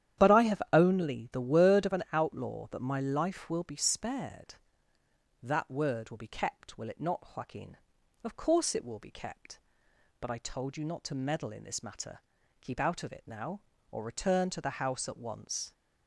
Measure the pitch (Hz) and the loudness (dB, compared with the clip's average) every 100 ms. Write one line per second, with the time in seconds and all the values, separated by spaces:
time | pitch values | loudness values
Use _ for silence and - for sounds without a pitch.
0 | _ _ 196 214 233 202 - 156 180 190 | _ _ 10 10 8 0 6 8 8 4
1 | 160 120 117 131 123 160 185 202 190 190 | 0 -4 -6 -6 4 8 8 8 4 -2
2 | - 156 160 - 113 110 107 - 127 139 | 0 0 0 -2 -6 -6 -8 -6 -2 -2
3 | 135 143 175 - - 170 175 147 - - | 0 0 -2 -4 -6 -4 -4 -2 0 0
4 | 220 269 143 - - - _ _ _ _ | -4 -4 -6 -10 -20 -20 _ _ _ _
5 | _ _ _ _ 120 151 - 131 151 117 | _ _ _ _ -4 -2 -2 0 0 0
6 | 110 113 110 - 190 - - - 113 - | -6 -12 -12 -4 -4 -4 -20 -10 -10 -4
7 | 156 180 - - - 101 98 - _ _ | -4 -4 -8 -12 -10 -12 -14 -20 _ _
8 | _ _ 226 - - 339 - - 123 107 | _ _ -12 -4 2 2 2 -4 -6 -12
9 | - - 104 - - - _ _ _ _ | -12 -10 -10 -10 -20 -20 _ _ _ _
10 | _ _ 123 120 - - 135 156 151 175 | _ _ -8 -6 -6 -6 -6 -4 -6 -6
11 | - 139 135 156 117 107 107 - 104 - | -6 -4 -2 -2 -4 -8 -8 -8 -8 -12
12 | - - _ _ _ _ - 127 147 170 | -12 -12 _ _ _ _ -8 -2 -2 -2
13 | 147 - - 110 123 202 _ _ _ 117 | -10 -12 -14 -8 -8 -8 _ _ _ -8
14 | 110 - 196 185 185 170 143 - 131 131 | -8 -2 2 2 2 -2 -6 -2 -4 -2
15 | - - 117 104 - - - _ _ _ | -6 -8 -10 -10 -8 -8 -8 _ _ _